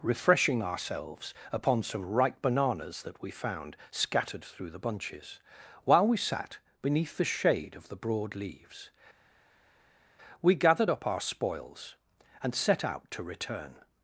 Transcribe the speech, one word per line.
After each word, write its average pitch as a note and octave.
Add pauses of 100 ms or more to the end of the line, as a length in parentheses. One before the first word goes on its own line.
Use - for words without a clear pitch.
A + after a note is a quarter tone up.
Refreshing B2
ourselves D#2+ (200)
upon A#2+
some G2
ripe A#2
bananas A#2+
that -
we G2
found D#2 (140)
scattered -
through -
the E2+
bunches, - (440)
while E3+
we A#3
sat - (220)
beneath D3
the E3+
shade F#2
of -
the G2
broad G#2+
leaves, G2 (1500)
we F3
gathered E3
up C#3
our G2
spoils D2 (460)
and B2
set -
out D#2+
to -
return. E2+ (180)